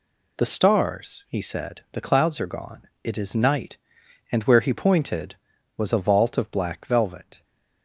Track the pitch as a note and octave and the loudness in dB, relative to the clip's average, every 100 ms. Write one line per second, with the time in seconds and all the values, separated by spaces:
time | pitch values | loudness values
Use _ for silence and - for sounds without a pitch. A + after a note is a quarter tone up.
0 | _ _ _ - A#2+ - F#3+ G#3+ F2+ F#2 | _ _ _ -2 0 4 4 4 0 -4
1 | - - - A2 - F2+ D#2 - _ - | -8 -8 -6 -4 -2 -4 -8 -12 _ -12
2 | - C3+ D#3+ D3 F2+ - - - _ _ | 0 0 0 -2 -6 -6 -10 -16 _ _
3 | - G#2+ G2+ A2+ A#2+ C#3+ F2+ - _ _ | -6 -4 -4 0 0 0 -6 -18 _ _
4 | _ _ _ A#2 G#2+ A#2+ C3+ A#2+ F#3+ F3+ | _ _ _ -2 6 4 4 0 2 2
5 | - E2 D#2+ - _ _ _ - G#2 G#2+ | 0 -6 -6 -16 _ _ _ -6 -2 0
6 | F2+ G2+ A#2 - G#2+ G2+ F2 - - A#2+ | 2 2 2 0 -4 -4 -4 -6 -2 0
7 | G2+ E2 - - _ _ _ _ | 0 -6 -18 -20 _ _ _ _